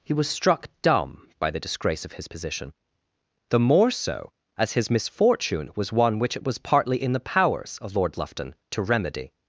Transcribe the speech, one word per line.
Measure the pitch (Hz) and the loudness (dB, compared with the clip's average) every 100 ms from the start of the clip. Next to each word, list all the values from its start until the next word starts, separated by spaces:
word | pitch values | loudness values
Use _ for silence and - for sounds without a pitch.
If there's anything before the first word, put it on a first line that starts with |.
He | - | -2
was | 151 147 | -2 0
struck | - 190 165 - _ | 0 2 2 -2 _
dumb | 165 123 67 60 _ _ | 2 2 0 -10 _ _
by | 78 | -2
the | 80 | -2
disgrace | 92 - 95 78 | -8 -2 -2 -2
of | 87 | -6
his | - 87 | -12 -12
position; | 85 82 - 69 _ _ _ _ _ _ _ _ | -8 -8 -8 -10 _ _ _ _ _ _ _ _
the | 120 | 2
more | 120 160 240 | 6 6 4
so | - - 58 50 _ _ - | 2 -6 -6 -10 _ _ -2
as | 110 | 0
his | - 110 | 0 2
misfortune | 117 - - 220 233 - 82 69 - | 0 0 2 4 4 -2 -4 -4 -6
was | 101 | -2
one | 113 117 107 | 2 2 2
which | 120 - | -2 -4
it | |
was | - - | -6 -6
partly | - 143 - 131 | 2 2 2 -2
in | 131 | 0
the | 127 | -2
powers | - 190 180 87 - - | 0 2 2 0 -8 -12
of | 107 98 | -4 0
Lord | 90 87 | 0 -2
Lufton | 73 - 67 - _ | -8 -6 -10 -12 _
to | - | -6
remedy. | 98 117 80 67 65 _ | 0 0 0 -6 -12 _